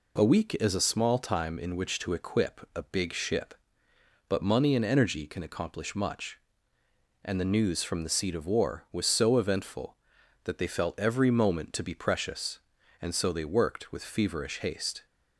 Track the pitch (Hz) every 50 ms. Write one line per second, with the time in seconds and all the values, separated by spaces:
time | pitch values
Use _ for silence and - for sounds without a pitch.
0 | _ _ _ - 107 110 160 214 220 - - - 107 104 92 90 - - - 107
1 | 113 117 123 120 - - 107 85 82 82 82 80 85 90 87 87 92 - - -
2 | - 87 87 82 - - - 120 78 67 _ - - _ _ 85 78 _ - 95
3 | 90 82 - - - - - - - _ - _ _ _ _ _ _ _ _ _
4 | _ _ _ _ _ _ - - - 98 107 123 147 147 139 120 113 104 131 143
5 | 123 90 - 78 76 - - 98 82 76 - - 85 78 - 80 73 - - 101
6 | 101 80 - - - - - _ _ _ _ _ _ _ _ _ _ _ _ _
7 | _ _ _ _ - - 98 92 90 95 98 110 110 95 82 - - - 98 85
8 | 80 80 - - 104 95 82 82 76 87 104 117 98 65 53 - - _ - 87
9 | 87 - - - 117 110 127 127 107 101 98 95 - - - - 69 - _ _
10 | _ _ _ _ _ _ _ _ _ - 90 - 90 82 - - 87 85 - -
11 | 101 113 117 131 131 127 120 117 110 101 85 82 76 - - - 85 90 82 _
12 | - - 92 - - - - - - - - - _ _ _ _ _ _ _ _
13 | - 87 85 - - 92 85 82 78 73 87 117 104 - - - - - - -
14 | - - - - 107 98 85 76 69 71 - - - 92 - - - - - -
15 | _ _ _ _ _ _ _